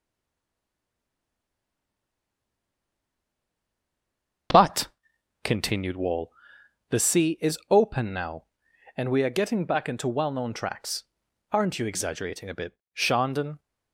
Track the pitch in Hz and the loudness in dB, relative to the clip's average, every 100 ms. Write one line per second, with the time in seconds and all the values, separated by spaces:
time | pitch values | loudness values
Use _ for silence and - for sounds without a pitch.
0 | _ _ _ _ _ _ _ _ _ _ | _ _ _ _ _ _ _ _ _ _
1 | _ _ _ _ _ _ _ _ _ _ | _ _ _ _ _ _ _ _ _ _
2 | _ _ _ _ _ _ _ _ _ _ | _ _ _ _ _ _ _ _ _ _
3 | _ _ _ _ _ _ _ _ _ _ | _ _ _ _ _ _ _ _ _ _
4 | _ _ _ _ _ 165 196 - - _ | _ _ _ _ _ 6 6 0 -8 _
5 | _ _ _ _ - 110 - 101 92 92 | _ _ _ _ -2 -2 0 -2 -4 -2
6 | 92 85 82 _ - - - _ _ 120 | -2 -2 -4 _ -20 -20 -20 _ _ 0
7 | - 180 160 165 156 156 - 202 220 135 | 2 2 2 0 -2 -4 4 4 6 -2
8 | 110 92 85 82 _ _ _ _ - - | -4 -4 -6 -8 _ _ _ _ -12 -6
9 | 127 131 131 123 202 220 143 147 - 123 | 0 2 2 0 0 0 0 -2 -2 -4
10 | 127 120 156 131 120 107 95 - - - | -2 0 -2 -2 -4 -4 -6 -6 -10 -10
11 | _ _ _ _ _ 208 202 - 110 92 | _ _ _ _ _ 0 0 -2 -4 -2
12 | 87 82 90 87 98 87 87 _ _ - | -4 -4 -6 -8 -10 -8 -8 _ _ -4
13 | - 123 131 135 147 151 _ _ _ | 0 2 2 -2 -6 -10 _ _ _